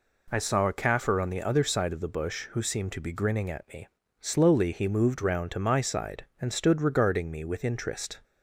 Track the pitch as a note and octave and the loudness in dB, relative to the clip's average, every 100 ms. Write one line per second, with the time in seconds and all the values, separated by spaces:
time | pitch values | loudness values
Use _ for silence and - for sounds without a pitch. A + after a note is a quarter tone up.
0 | _ _ - A2+ - G#2 G2 - A#2+ A#2+ | _ _ -4 -4 0 2 2 2 0 2
1 | - F#2+ F2+ F#2 G2+ C#3 C#3+ A2 F2 D#2+ | 2 2 0 -2 0 0 2 0 -2 -2
2 | E2+ D#2+ D#2+ - - A#2 A2+ A2+ F#2+ - | -4 -4 -4 -6 -6 -4 -4 -4 -4 -6
3 | E2+ F2 G#2 A2 F#2+ D#2+ - E2+ - _ | -8 -2 0 0 -2 -6 -12 -16 -18 _
4 | _ _ - - E3 C#3+ F2 - G2 G#2+ | _ _ -4 4 6 6 4 0 0 2
5 | A#2+ B2+ G2 F2+ F2 - G#2 C3+ B2 - | 2 2 0 0 -2 -2 0 0 0 -4
6 | G#1+ - - _ B2 - D#3+ D#3+ D3+ C3+ | -6 -12 -16 _ -6 0 2 4 2 4
7 | G#2+ F2+ E2+ D#2 D#2+ F2+ A#2+ A#2 - - | 4 2 -2 -6 -4 -2 -2 -2 -6 -6
8 | - - _ _ | -10 -12 _ _